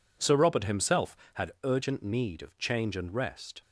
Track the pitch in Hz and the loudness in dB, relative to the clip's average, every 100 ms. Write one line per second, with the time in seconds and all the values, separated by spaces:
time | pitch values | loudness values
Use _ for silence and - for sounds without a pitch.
0 | _ _ - 143 165 - 98 101 - 180 | _ _ 4 6 6 4 -2 -2 2 0
1 | 107 - - - 95 - 135 131 131 135 | 0 -10 -14 -6 -6 -4 0 0 0 -4
2 | 101 117 117 80 - _ - 120 113 92 | -2 -2 -2 -6 -14 _ -2 0 0 -2
3 | 90 110 117 - - - _ | -4 -4 -4 -8 -16 -16 _